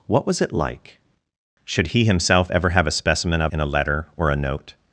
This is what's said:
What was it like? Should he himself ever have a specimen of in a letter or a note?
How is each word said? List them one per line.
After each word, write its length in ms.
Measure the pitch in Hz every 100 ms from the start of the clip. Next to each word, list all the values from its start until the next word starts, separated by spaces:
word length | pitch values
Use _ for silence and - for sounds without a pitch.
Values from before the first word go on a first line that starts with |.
| -
What 200 | 107 -
was 140 | 180
it 100 | 185
like? 440 | 90 69 62 - _ _ _ _ _ _ _
Should 240 | - - 87
he 180 | 120
himself 460 | 110 92 - 92 90
ever 200 | 87 87
have 160 | 90 76
a 40 |
specimen 500 | - - 78 90 82
of 120 | 80
in 80 | 78
a 60 | 73
letter 400 | 71 71 73 82 -
or 140 | 80
a 60 | 71
note? 380 | 69 71 - - _